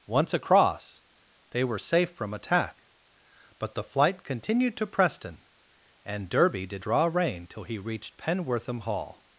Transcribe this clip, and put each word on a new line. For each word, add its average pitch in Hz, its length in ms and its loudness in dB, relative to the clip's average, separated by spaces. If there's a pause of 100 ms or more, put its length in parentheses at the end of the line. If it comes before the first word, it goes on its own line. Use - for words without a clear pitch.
Once 131 280 2
across, 147 680 4 (500)
they 127 120 0
were 120 160 0
safe 175 340 2
from 104 200 -6
attack, 110 520 -2 (760)
but 110 160 -6
the 107 100 -4
flight 170 400 0
continued 226 540 -2
to 220 80 -2
Preston, - 540 0 (640)
and 101 260 -6
Derby 127 360 2
did 95 180 -8
draw 123 260 2
rein 143 400 -2
till 101 180 -12
he 110 140 -6
reached 110 380 -8
Penwortham 131 640 -4
Hall." 95 440 -6 (140)